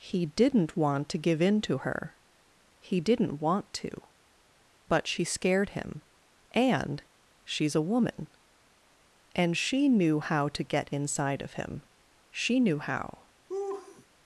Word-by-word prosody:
He 180 -4 -2
didn't 215 - +3
want 145 -2 0
to - - -3
give 165 +1 +2
in 210 +3 +4
to - - -1
her - - -6 0.6
he 190 -4 -2
didn't 210 - +1
want 165 +6 0
to; - - -6 1.0
but - - +2
she 180 - 0
scared 190 +3 +1
him, 155 -6 -9 0.5
and 245 +4 +2 0.4
she's 150 -3 -1
a 160 - +3
woman 225 +8 0 1.1
and 175 -3 +2
she 275 - +3
knew 170 - +4
how 150 -2 0
to 165 - -4
get 150 0 -2
inside 140 -1 -1
of - - -11
him - - -8 0.5
she 245 +1 +1
knew 210 - +4
how. 145 - -6
170 Hz, 135 wpm, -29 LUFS, 150-210 Hz, 1.1 s, in